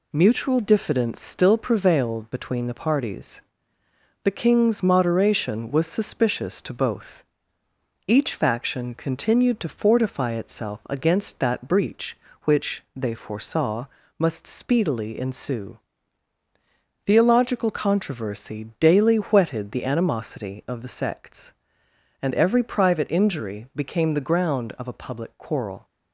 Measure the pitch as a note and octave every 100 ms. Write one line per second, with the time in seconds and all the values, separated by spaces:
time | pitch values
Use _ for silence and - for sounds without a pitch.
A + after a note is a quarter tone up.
0 | _ D3 F#3+ - - B3+ G3+ G#3 - B2+
1 | A#2 - - - F#3 A3 - A3 F#3 D#3
2 | A#2+ A2+ A2 B2+ - B2 A#2+ A#2+ D#3 D3
3 | A#2+ G2 - - _ _ _ _ _ _
4 | _ _ G3 - A#3+ A#3+ A#3 G#3+ F#3 F#3
5 | F3 F3 G#3 G3+ - A2 A#2 D3 E3 -
6 | G#3 - G#3+ - F#2+ - - A#2+ C3 G2+
7 | - - _ _ _ _ _ _ _ _
8 | - B3 - - C#3+ A#2+ - C3 B2 A#2+
9 | C#3+ C3 - A#3 B3 A#3+ E3 - G#3 A#3+
10 | A3 - B2 A2+ - - G#2+ G#2 - C#3
11 | D#3 F#3+ - - B2+ B2 C3+ G3 C3 -
12 | - - _ _ - D3 - - _ C3+
13 | B2+ A2+ - G2+ - E3 B2 G#2+ C3+ _
14 | _ _ E3 - - - - A#3+ F#3 A#2
15 | G#2+ - C3 B2 - B2 G2 A2 _ _
16 | _ _ _ _ _ _ _ _ _ _
17 | - G#3+ A#3 A#3+ B3 B3 A3+ - G3+ G3+
18 | - A#2+ A2 G2+ - G#2+ A2+ _ D#3+ F#3+
19 | A3 A3+ - G#3 E3+ A#2 G#2 B2 C3 D3
20 | F#3 A2+ - - G2 G2+ - A#2+ B2 -
21 | A#2+ - - - - _ _ _ _ _
22 | _ _ C3+ - F3+ B3 A#3 - F#3 D#3+
23 | D3 E3+ G#3 E3+ G#2 G#2 A#2+ C#3 C#3+ F3+
24 | D#3+ D3 C3 E3+ F3 C3+ A#2 - A#2+ -
25 | - A#2 - _ - D3 G#2+ G2 _ _
26 | _